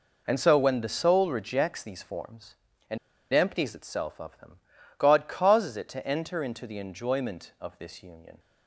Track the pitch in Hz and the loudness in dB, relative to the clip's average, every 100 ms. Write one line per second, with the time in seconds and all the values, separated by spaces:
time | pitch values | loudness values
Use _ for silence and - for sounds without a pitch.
0 | _ _ - 131 175 147 135 127 110 - | _ _ -4 2 6 6 4 2 -4 0
1 | 170 185 190 123 98 131 165 - 110 92 | 2 4 2 -2 -2 -2 -2 -4 -14 -14
2 | - 90 - 113 - _ _ _ _ 110 | -10 -10 -10 -16 -20 _ _ _ _ -10
3 | _ _ _ 139 190 - 127 - - 98 | _ _ _ 2 2 -2 -4 -6 -8 -6
4 | 78 - 82 _ - 82 _ _ - _ | -6 -8 -14 _ -20 -20 _ _ -20 _
5 | 143 151 143 - 190 220 175 107 - 131 | 6 6 2 2 4 4 2 -8 -8 -8
6 | - 151 160 175 135 113 113 104 98 92 | -4 -4 -4 -6 -6 -6 -8 -8 -8 -6
7 | 123 135 123 85 - _ 87 _ 85 - | -2 -2 -2 -8 -14 _ -14 _ -16 -14
8 | 92 82 82 85 _ _ | -18 -20 -20 -20 _ _